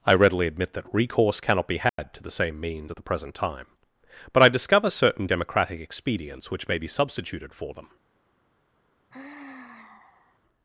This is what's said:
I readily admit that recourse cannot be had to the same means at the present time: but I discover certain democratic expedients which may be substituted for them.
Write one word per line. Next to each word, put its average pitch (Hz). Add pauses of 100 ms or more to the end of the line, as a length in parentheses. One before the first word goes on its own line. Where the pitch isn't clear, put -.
I 101
readily 90
admit 82
that -
recourse 113
cannot 95
be 87
had -
to -
the -
same 80
means 80
at 82
the -
present 78
time: 78 (680)
but 131
I 123
discover 196
certain -
democratic 87
expedients 78
which -
may 90
be 80
substituted -
for 73
them. - (2750)